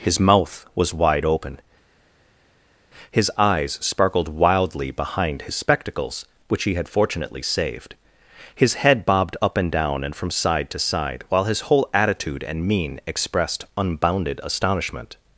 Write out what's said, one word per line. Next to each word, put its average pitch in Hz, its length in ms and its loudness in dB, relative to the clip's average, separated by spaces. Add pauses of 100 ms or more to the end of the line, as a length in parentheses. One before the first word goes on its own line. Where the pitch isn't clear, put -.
His - 180 0
mouth 95 540 4
was 87 220 0
wide 78 300 2
open; 80 340 -2 (1500)
his 107 260 2
eyes 90 420 2
sparkled 90 480 2
wildly 82 640 2
behind 76 540 -4
his - 100 -10
spectacles - 720 -2 (220)
(which - 160 0
he 98 100 0
had 85 160 -4
fortunately 67 540 -2
saved), - 500 -4 (640)
his 123 180 4
head 135 320 2
bobbed 95 340 2
up - 160 0
and 87 160 2
down 73 320 0
and 73 120 -6
from 90 160 -6
side 78 400 -2
to - 80 -8
side, 71 500 -4
while 95 140 4
his 107 260 -2
whole 139 240 4
attitude 101 480 0
and 80 260 -4
mien 85 380 -2
expressed - 600 -4 (120)
unbounded 85 640 0
astonishment. - 760 -4 (200)